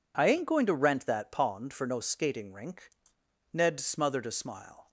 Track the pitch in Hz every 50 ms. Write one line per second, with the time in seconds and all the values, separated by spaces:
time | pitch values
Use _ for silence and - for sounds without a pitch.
0 | _ _ - - 147 190 277 359 339 - 320 302 254 202 170 135 139 147 143 131
1 | - - 113 107 107 - - - 139 113 98 98 120 139 - - 139 123 127 120
2 | - - - - 165 147 131 120 104 98 95 101 113 165 185 - - - _ _
3 | _ _ _ _ _ _ _ _ _ _ - 160 170 170 165 - - - - -
4 | 151 143 135 131 110 117 - - - 131 104 95 95 87 - - - _